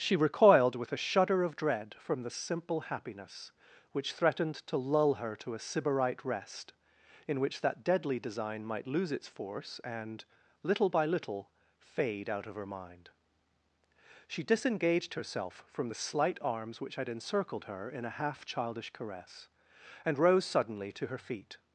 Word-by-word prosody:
She 195 - +4
recoiled 155 - +9
with 120 -1 -6
a - - -2
shudder 190 -1 +5
of 170 -4 -1
dread 110 -10 -1
from 125 - -3
the 120 - -6
simple 170 -2 -3
happiness - - -9 0.4
which 140 0 -2
threatened 160 -1 +2
to - - -4
lull 145 +2 +4
her 115 -4 -6
to 120 +3 -8
a 110 - -6
Sybarite 135 -5 0
rest; - - -6 0.5
in 150 -3 -1
which 135 - -1
that - - 0
deadly 165 -8 +2
design 110 -2 -5
might 110 +1 -5
lose 165 +5 0
its - - -4
force, - - -8
and, 110 -2 -8 0.4
little 200 +4 +4
by 165 -3 +3
little, 105 - -3 0.3
fade 100 +1 -3
out 100 0 -4
of 105 - -11
her 105 -1 -7
mind. 90 -3 -12 1.2
She - - -5
disengaged 180 - +2
herself - - -6
from - - -4
the - - -7
slight - - +1
arms 115 0 -4
which 135 - -8
had 130 -2 -4
encircled 175 - -3
her 100 -2 -8
in 120 -3 -7
a 115 - -7
half 145 -2 -3
childish 115 -2 -4
caress, 100 -7 -11 0.6
and 155 -4 +1
rose 180 +3 +7
suddenly 105 - 0
to - - -6
her - - -6
feet. - - -9
135 Hz, 165 wpm, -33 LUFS, 110-170 Hz, 1.2 s, recoiled